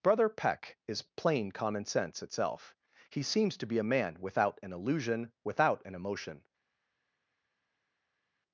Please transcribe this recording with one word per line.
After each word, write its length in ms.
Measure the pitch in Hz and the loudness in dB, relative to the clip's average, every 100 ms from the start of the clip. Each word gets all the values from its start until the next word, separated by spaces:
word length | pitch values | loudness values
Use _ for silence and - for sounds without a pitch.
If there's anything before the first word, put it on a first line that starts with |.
Brother 260 | 185 220 220 | 4 6 4
Peck 500 | - 123 80 - - - | 2 0 0 -8 -16 -8
is 160 | 104 | -8
plain 480 | - - 170 143 101 | -8 -2 2 2 -2
common 340 | - 110 104 | -2 -2 -2
sense 380 | - 127 87 - | -2 -2 -2 -8
itself. 520 | 85 - 95 - - _ _ _ - | -8 -2 -2 -4 -14 _ _ _ -8
He 100 | 131 | -6
seems 340 | 135 214 208 - | 0 2 2 0
to 100 | 113 | -2
be 100 | 117 | 0
a 140 | 107 | 2
man 260 | 131 95 78 | 2 0 -4
without 400 | 95 117 101 - | -4 2 2 0
an 100 | 98 | -10
illusion, 580 | 90 104 160 117 117 117 _ | -6 -2 0 0 -2 -4 _
without 420 | 208 - 156 104 | -4 2 2 2
an 80 | 98 | -4
emotion." 540 | 90 95 98 - 78 _ _ _ _ _ _ _ _ _ _ _ _ _ _ _ _ _ _ _ _ _ | -8 -6 -4 -6 -12 _ _ _ _ _ _ _ _ _ _ _ _ _ _ _ _ _ _ _ _ _